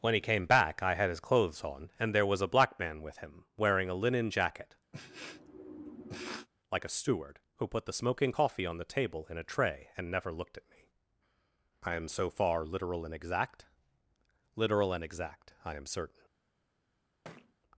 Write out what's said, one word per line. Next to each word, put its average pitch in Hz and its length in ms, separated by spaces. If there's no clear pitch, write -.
When 117 140
he 101 60
came 101 260
back, 104 340
I 92 140
had 92 160
his 85 80
clothes 104 440
on, 73 360
and 110 140
there 104 120
was 98 160
a 98 60
black 127 320
man 78 240
with 76 140
him, 78 280
wearing 98 320
a 92 60
linen 117 380
jacket, - 440
like 92 140
a 98 60
steward, 76 500
who 117 120
put - 180
the 110 80
smoking 123 400
coffee 123 340
on 85 120
the 85 60
table 87 460
in 82 80
a 82 60
tray 82 520
and 87 140
never 90 220
looked 82 260
at - 140
me. - 180
I 87 100
am 82 140
so 92 240
far 82 340
literal 87 400
and 80 80
exact? 87 520
Literal 104 360
and 85 120
exact, 80 500
I 78 120
am 69 100
certain. - 340